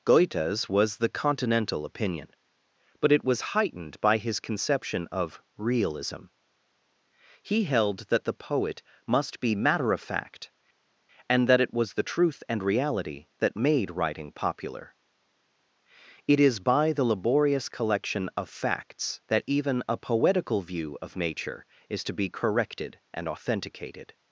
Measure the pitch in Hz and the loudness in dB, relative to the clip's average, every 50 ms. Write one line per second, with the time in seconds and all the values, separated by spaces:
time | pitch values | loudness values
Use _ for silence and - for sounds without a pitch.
0 | _ - 123 156 180 175 - 85 78 82 101 110 - - 98 98 107 107 - - | _ 6 6 6 6 4 0 -2 -2 -2 -2 -4 -4 0 4 4 4 2 2 -2
1 | 117 110 - - - 147 143 - 127 113 117 117 110 - 90 76 76 76 _ - | -2 -2 -2 0 0 0 0 0 0 0 2 0 0 -2 -4 -6 -6 -8 _ -4
2 | 113 95 87 78 73 - _ _ _ _ _ _ _ _ _ _ _ _ _ _ | -2 -2 -2 -4 -8 -12 _ _ _ _ _ _ _ _ _ _ _ _ _ _
3 | - 143 147 147 - 127 127 - - - - 208 220 180 - 90 85 76 - - | 4 4 4 4 4 0 0 0 -2 -4 -2 -2 -2 -2 -4 -8 -10 -10 -8 0
4 | - 104 110 110 98 117 107 - - - 110 101 - - 143 131 - - - 92 | 2 2 2 4 0 -4 -4 -4 -4 -6 -6 -4 0 -2 -2 -2 -2 -4 -4 -4
5 | 85 - - 95 90 80 - - _ _ _ - 107 117 127 120 101 85 76 73 | -4 -4 -2 -4 -4 -4 -6 -18 _ _ _ -6 -2 0 0 2 0 0 -2 -4
6 | 71 - - - - - _ _ _ _ _ _ _ _ _ _ _ _ _ _ | -6 -8 -8 -10 -14 -18 _ _ _ _ _ _ _ _ _ _ _ _ _ _
7 | _ _ _ _ - - - _ _ - 202 226 208 143 139 117 107 104 98 92 | _ _ _ _ -20 -20 -20 _ _ -2 -2 0 0 2 2 2 2 2 0 -4
8 | 113 _ 117 117 _ - 101 _ - - 147 135 101 78 78 - _ _ - _ | -2 _ 0 0 _ -2 -6 _ -6 -4 -2 -2 0 -2 -4 -8 _ _ -20 _
9 | _ - 117 139 139 - - - - 117 107 98 117 143 165 170 139 110 95 - | _ 0 0 0 0 -2 -8 -2 0 0 0 2 2 0 0 2 2 0 0 0
10 | - - 92 87 - - - - - - _ _ _ _ _ _ _ _ _ _ | -2 -4 -4 -4 -6 -6 -18 -20 -20 -20 _ _ _ _ _ _ _ _ _ _
11 | _ _ _ - - - 123 127 123 117 127 123 127 - - 117 117 104 - - | _ _ _ -20 -2 2 2 4 6 6 6 6 4 0 2 -2 -2 0 0 -4
12 | - - - - 180 170 143 - - - 113 107 95 98 101 117 139 151 127 101 | -4 -2 2 2 2 2 2 -4 -6 -4 -4 0 2 2 2 2 2 0 -2 -2
13 | 87 85 71 71 78 _ _ _ 113 101 - 104 120 147 156 135 101 85 85 87 | -4 -4 -8 -10 -14 _ _ _ -2 0 0 0 2 2 2 2 0 -2 -2 -2
14 | 85 78 78 - 76 73 _ - - 90 80 - - 73 64 50 50 - _ _ | -2 -2 -2 -6 -12 -12 _ -2 -2 -2 -2 -2 -8 -10 -10 -10 -16 -16 _ _
15 | _ _ _ _ _ _ _ _ _ _ _ _ _ _ _ _ _ _ - - | _ _ _ _ _ _ _ _ _ _ _ _ _ _ _ _ _ _ -20 -20
16 | - - - - _ - 143 139 143 139 117 101 92 123 127 143 151 160 151 143 | -20 -20 -20 -8 _ 4 6 6 6 4 4 2 2 2 4 4 4 2 2 2
17 | 131 117 107 95 90 117 131 147 147 143 139 139 - - - - 120 107 107 98 | 2 2 2 2 2 2 2 4 4 2 0 0 -4 -8 -6 -4 0 0 0 0
18 | - - - 104 95 - _ - 92 - - - - 120 92 - - _ - - | -2 -4 -4 -4 -4 -2 _ -6 -6 -6 -8 -6 -4 -2 -2 -4 -6 _ -12 -10
19 | - - - - _ _ 110 110 - - 139 143 131 143 127 123 - - 117 110 | -8 -8 -8 -12 _ _ 0 0 0 0 -2 0 0 0 -2 -2 -2 -2 -4 -4
20 | - - 120 113 131 175 190 185 175 - 113 101 90 82 90 82 80 76 69 - | -2 -2 2 4 4 4 4 2 0 0 -2 -2 -2 -4 -6 -4 -4 -6 -6 -10
21 | - 82 - 95 87 82 76 - - - 60 55 - _ _ _ _ _ 104 98 | -10 -10 -4 -2 -2 -2 -2 -6 -8 -8 -10 -12 -16 _ _ _ _ _ -8 -6
22 | - - 95 104 101 92 - - - 113 104 117 110 _ - - 78 67 - _ | -6 -6 -4 -2 -4 -4 -2 -2 -2 0 0 0 -2 _ -6 -10 -10 -10 -10 _
23 | _ _ - - 85 82 76 - - - 117 104 - 98 - - 80 65 - - | _ _ -10 -6 -6 -6 -6 -6 -4 -4 -4 -2 -4 -8 -12 -12 -12 -12 -12 -16
24 | - - _ _ _ _ | -18 -18 _ _ _ _